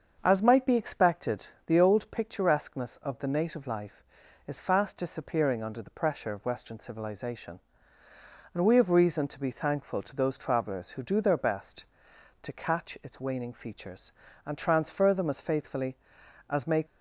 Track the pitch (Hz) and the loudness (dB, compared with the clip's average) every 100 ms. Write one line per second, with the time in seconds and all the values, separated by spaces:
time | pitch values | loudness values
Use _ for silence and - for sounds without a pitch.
0 | _ _ - 190 220 262 262 240 - - | _ _ 2 4 6 6 4 0 0 4
1 | 180 165 - 107 - _ - 165 185 208 | 2 4 -4 -4 -6 _ 2 6 6 4
2 | - - 220 - 185 151 - 135 123 - | 0 -6 -6 0 2 2 0 -6 -8 -6
3 | 147 123 135 147 165 156 131 110 104 - | -8 -4 -2 -2 -2 -6 -6 -6 -8 -16
4 | _ - - - - 143 - 190 202 - | _ -20 -20 -18 -8 -6 2 2 2 -4
5 | 175 - - 160 147 120 110 113 104 - | -6 -6 -4 0 2 0 -4 -8 -12 -2
6 | 156 143 110 104 123 123 - 113 - 110 | -2 -2 -6 -4 -4 -6 -8 -10 -10 -8
7 | 107 104 120 120 - 87 _ _ _ _ | -8 -6 -8 -8 -12 -16 _ _ _ _
8 | - - - - - 175 185 247 185 175 | -20 -20 -20 -20 -10 0 4 6 6 6
9 | 175 160 143 - 135 - 147 147 - 104 | 6 2 -4 -4 -6 -2 -2 -2 -4 -6
10 | - 135 131 - - 120 107 95 - - | -6 -2 -2 -2 -2 -2 0 -8 -8 -10
11 | 127 208 208 160 123 98 - - - _ | -2 0 2 2 0 -2 -6 -12 -14 _
12 | _ - - _ - - - 165 - - | _ -20 -20 _ -10 -8 -4 -2 -4 -12
13 | 127 - 131 131 120 120 120 - 95 92 | -14 -8 -6 -6 -6 -10 -12 -12 -14 -12
14 | - _ - - - 147 - 160 156 - | -16 _ -20 -18 -10 -4 2 2 0 2
15 | 196 190 165 135 - 156 - 135 131 - | 4 4 -2 -4 -2 -2 -2 -6 -6 -8
16 | _ - - - _ 143 143 156 151 _ | _ -20 -20 -20 _ -4 0 -2 -2 _